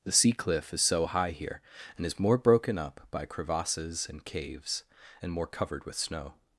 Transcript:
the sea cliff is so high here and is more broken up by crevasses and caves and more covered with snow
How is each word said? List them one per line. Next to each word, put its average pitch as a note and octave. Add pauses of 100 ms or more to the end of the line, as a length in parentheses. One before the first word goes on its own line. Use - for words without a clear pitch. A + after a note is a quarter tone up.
the G2
sea A#2+
cliff E2
is E2+
so E2
high F2+
here D2+ (360)
and E2+
is D#2+
more G#2+
broken A#2
up D2 (100)
by D2
crevasses E2
and -
caves C#2 (380)
and F2+
more E2+
covered -
with C2+
snow C#2+ (260)